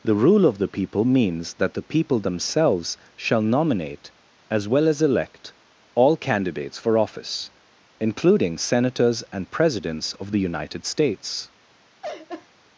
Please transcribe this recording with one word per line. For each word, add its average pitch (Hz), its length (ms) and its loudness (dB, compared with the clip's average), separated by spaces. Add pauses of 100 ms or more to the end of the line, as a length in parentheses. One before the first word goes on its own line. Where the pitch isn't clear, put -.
The 107 120 2
rule 170 320 6
of 107 100 2
the 98 100 0
people 98 380 -2
means 104 500 0
that 95 200 -2
the - 80 -6
people 151 360 0
themselves 98 800 -2 (180)
shall - 260 0
nominate, 110 720 -2 (380)
as 104 180 -2
well 143 200 2
as 151 120 0
elect, 131 540 0 (400)
all 139 240 4
candidates 87 640 -4
for 113 180 2
office, - 540 -4 (480)
including 113 580 2
Senators 123 760 0
and 98 200 -8
Presidents 85 640 -2
of 101 200 -8
the 107 80 2
United 85 460 -6
States. - 640 -4 (1300)